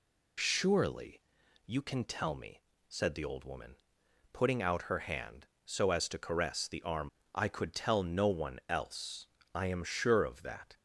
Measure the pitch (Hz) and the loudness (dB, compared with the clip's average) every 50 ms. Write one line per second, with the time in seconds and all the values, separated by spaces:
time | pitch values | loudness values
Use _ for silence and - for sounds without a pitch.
0 | _ _ _ _ _ _ _ - - - - - - 185 202 190 123 76 60 60 | _ _ _ _ _ _ _ -2 0 0 2 2 4 4 6 6 4 2 -2 -6
1 | 60 53 - - _ _ _ _ _ _ _ _ _ - 107 139 147 - 135 131 | -10 -12 -14 -18 _ _ _ _ _ _ _ _ _ -2 -2 -2 -2 -2 -2 -2
2 | 113 - - - - 160 73 65 57 52 50 - _ _ _ _ _ _ - - | -2 -4 -4 -2 -2 -2 -2 -4 -8 -14 -16 -18 _ _ _ _ _ _ -2 0
3 | 104 85 76 82 76 69 67 67 - 69 67 62 57 58 65 _ _ _ _ _ | 0 0 2 0 -4 -4 -4 -6 -8 -10 -12 -10 -12 -16 -18 _ _ _ _ _
4 | _ _ _ _ _ _ - - 127 127 127 120 95 90 87 85 - - 92 82 | _ _ _ _ _ _ 0 2 2 2 2 2 2 2 0 0 0 -2 -2 -2
5 | - - 80 65 57 57 57 65 - _ _ _ _ - - - 107 92 87 82 | -2 -4 -4 -4 -6 -8 -14 -18 -20 _ _ _ _ -8 0 2 4 4 4 2
6 | - - - 82 - - 85 85 85 71 - - - - - 80 - 87 82 78 | 2 -2 -4 -8 -4 0 2 2 2 0 0 -4 -6 -4 -6 -6 -4 -2 -2 -2
7 | 76 71 _ _ _ _ - - 104 101 - - 104 82 - - - 117 113 104 | -4 -6 _ _ _ _ -2 -2 -2 -2 0 -2 -4 -4 -4 -4 2 4 4 4
8 | 92 85 87 95 104 104 95 80 76 67 64 60 _ - 87 78 60 - - - | 4 2 2 4 4 4 4 2 -2 -4 -6 -10 _ 0 0 0 0 -4 -8 -10
9 | - - - - - _ _ _ - _ - 90 92 92 92 90 85 - - - | -10 -10 -10 -12 -14 _ _ _ -20 _ -4 -2 0 0 0 -2 -2 -4 -4 0
10 | - 123 117 104 80 64 58 - - - - - - _ - _ | 4 6 6 6 6 2 -2 -8 -10 -10 -10 -10 -14 _ -20 _